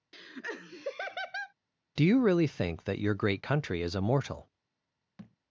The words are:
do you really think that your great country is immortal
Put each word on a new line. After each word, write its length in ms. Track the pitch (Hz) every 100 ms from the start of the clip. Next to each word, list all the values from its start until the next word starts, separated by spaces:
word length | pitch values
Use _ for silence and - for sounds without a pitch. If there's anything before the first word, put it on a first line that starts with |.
| _ - - 262 480 349 339 339 508 - 784 740 762 762 807 _ _ _ _ -
do 80 |
you 160 | 160 262
really 260 | 233 175 156
think 360 | - 90 82
that 140 | - 101
your 160 | 104
great 280 | 101 107 98
country 400 | - 147 - 87
is 140 | 85
immortal 540 | 95 101 139 - - - _ _ _ _ _ _ - - _ _